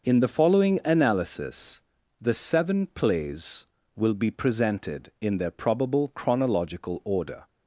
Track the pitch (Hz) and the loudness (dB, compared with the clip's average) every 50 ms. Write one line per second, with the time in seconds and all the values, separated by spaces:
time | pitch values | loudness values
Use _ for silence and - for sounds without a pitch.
0 | _ 123 123 120 127 120 - - 156 170 190 196 196 196 196 175 - 151 165 165 | _ 4 4 4 4 2 2 2 4 4 6 4 4 2 0 0 0 2 2 4
1 | 143 117 104 92 85 - - - 73 65 - - - - - - _ _ _ _ | 4 4 2 2 -2 -4 -6 -8 -8 -8 -8 -10 -12 -12 -14 -16 _ _ _ _
2 | _ _ _ _ 110 117 113 - - - - 160 170 175 196 196 190 - _ - | _ _ _ _ -2 -2 -2 0 -2 2 2 2 2 2 0 -2 -2 -4 _ 0
3 | - 113 92 82 76 73 71 80 - - - - - _ _ _ _ _ _ 101 | 0 2 2 0 -2 -4 -8 -10 -10 -12 -14 -14 -16 _ _ _ _ _ _ 0
4 | 107 110 107 98 113 110 - - - 135 113 110 120 107 104 98 - - 76 69 | 0 0 0 0 -2 -2 -2 -2 -2 -2 0 2 0 0 0 -2 -6 -8 -8 -8
5 | 64 - _ _ 110 107 101 90 90 85 - - - 123 113 123 135 127 135 143 | -12 -18 _ _ -4 -2 -2 -2 -2 -4 -6 -2 0 0 0 0 0 0 0 -2
6 | 147 139 _ - - 139 123 127 135 127 107 87 87 82 90 85 - 92 87 - | -2 -2 _ -4 0 0 2 2 2 0 0 0 -2 -4 -8 -10 -8 -8 -8 -6
7 | _ 104 98 92 80 69 - - - _ _ _ _ | _ -2 -2 -2 -2 -4 -10 -16 -18 _ _ _ _